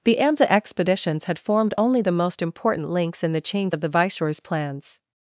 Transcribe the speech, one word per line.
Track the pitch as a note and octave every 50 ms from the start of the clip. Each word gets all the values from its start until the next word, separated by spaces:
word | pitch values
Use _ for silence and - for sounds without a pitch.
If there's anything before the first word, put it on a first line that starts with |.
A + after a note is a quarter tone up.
| _
The | A#3 A3+ -
Anza | C4 D4 D#4 C#4+ C4 -
expeditions | F#3+ G#3+ - - - - F3 F3+ F#3 F#3+ - E3+ D#3 D#3 -
had | - E3
formed | - _ - G#3 G#3+ A3 G#3 -
only | - A3 B3 B3+ B3
the | G#3 F#3+
most | F3 E3+ F3 F3+ - -
important | F3 E3+ - - - A3+ - D#3+ D3+ C#3
links | E3+ F3+ F3 E3 E3+ -
in | - E3 D#3+
the | D#3
chains | - - - G3+ G3 F#3+
of | E3 D3+
the | D#3+ D#3
viceroy's | D3 E3+ F3 G3 - - E3 D3+ D3+ -
plans. | _ - F3+ D#3 D3 C#3+ C#3 C#3 - - - _ _ _ _ _